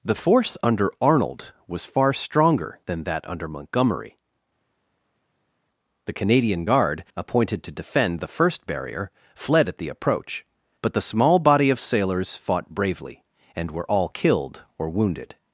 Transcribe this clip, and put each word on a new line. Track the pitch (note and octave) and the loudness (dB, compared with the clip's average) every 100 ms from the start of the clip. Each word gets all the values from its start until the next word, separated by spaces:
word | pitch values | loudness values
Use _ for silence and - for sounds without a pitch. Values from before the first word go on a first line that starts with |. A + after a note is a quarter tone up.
The | - | -2
force | A2 - B3 A3+ - | -2 4 4 2 -2
under | A#2 A2 G2+ - | 0 2 0 2
Arnold | C3 D#3 C#2 C2 - _ - | 4 4 2 -6 -18 _ -10
was | F2 | -8
far | - C#3 C3+ | -4 0 0
stronger | C3+ - D3+ D#3+ C#3 D#2+ - - | 0 -2 2 4 2 -2 -10 -8
than | E2+ | -6
that | D#2+ D#2+ - | -4 -6 -6
under | F2 D#2+ | -8 -8
Montgomery. | D2 D2+ B2 B2+ C#2 A1 _ _ _ _ _ _ _ _ _ _ _ _ _ _ _ _ _ _ _ | -10 -4 0 2 0 -8 _ _ _ _ _ _ _ _ _ _ _ _ _ _ _ _ _ _ _
The | - | -12
Canadian | - G2 B2 A#2 F2 | -4 2 4 4 -2
guard | E2+ C3 E2 D#2 - - | 2 2 2 -2 -10 -12
appointed | - B2 A2+ F#2 | -2 0 0 -2
to | - | -8
defend | D2+ - C#3+ G#2 E2+ | -14 -4 -2 0 -2
the | F2 | -8
first | - F3 - - | 0 0 0 -8
barrier | D2 C2 C2+ G2+ _ _ | -8 -8 -8 -10 _ _
fled | - - D#3+ G#2+ | -14 0 2 2
at | - | -2
the | D2+ | -8
approach, | - - E2+ - - _ _ _ _ | -4 -2 -2 -4 -14 _ _ _ _
but | A2 | -2
the | - | -2
small | - A2 C3 F3+ | -2 2 4 4
body | D3+ C#3+ C#3 | 4 4 4
of | B2+ | 2
sailors | - A2 F#2+ F#2 F#2 - | 0 0 2 0 -2 -6
fought | - F2+ - | -2 -2 -2
bravely | E2 G2 E2+ C2 - _ _ _ | -2 -2 -2 -10 -16 _ _ _
and | - E2+ | -8 -6
were | D#2+ - | -6 -2
all | G2+ F2 | 0 0
killed | - E3+ G2 C#2 - _ - | 0 2 2 -2 -12 _ -8
or | D#2+ | -4
wounded. | F2 G#2+ D2+ B1 - _ | 0 0 -2 -10 -20 _